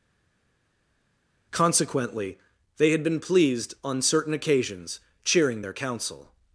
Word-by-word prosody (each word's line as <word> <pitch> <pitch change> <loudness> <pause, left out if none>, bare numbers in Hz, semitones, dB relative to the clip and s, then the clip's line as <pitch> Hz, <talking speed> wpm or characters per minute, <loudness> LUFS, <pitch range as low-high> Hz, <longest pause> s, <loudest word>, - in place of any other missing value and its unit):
Consequently, 140 - +1 0.4
they 155 +1 +5
had 160 -1 +1
been 165 0 -1
pleased, 145 - +1
on 130 -1 -4
certain 155 +3 +3
occasions, 120 - -2 0.2
cheering 135 -11 +3
their 95 -2 -10
counsel. 125 -6 -7
140 Hz, 100 wpm, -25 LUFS, 115-155 Hz, 0.4 s, they